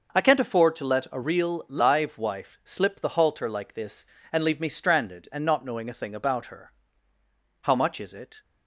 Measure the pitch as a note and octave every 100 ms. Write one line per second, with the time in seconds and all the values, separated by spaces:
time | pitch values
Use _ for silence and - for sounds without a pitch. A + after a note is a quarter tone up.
0 | _ F#3 A3+ C4+ B3 F#3 E3 D#3+ C3+ C3
1 | - C#3 B2+ F3 E3+ F3 - B2 B2 D3+
2 | D3+ - A2 G2 - - - - G3 F#3+
3 | D3 - D#3 D3+ A#2+ G#2 G2+ - G#2+ -
4 | - _ - E3 D#3+ D3+ D#3+ - F#3 D#3
5 | G#2+ F2+ - D3 D#3 D3+ C3 A#2 A2+ A#2
6 | G#2+ G#2 C3+ B2 - F2+ - _ _ _
7 | _ _ _ _ _ _ - B2+ D#3 -
8 | G2+ G2 B2+ - _ _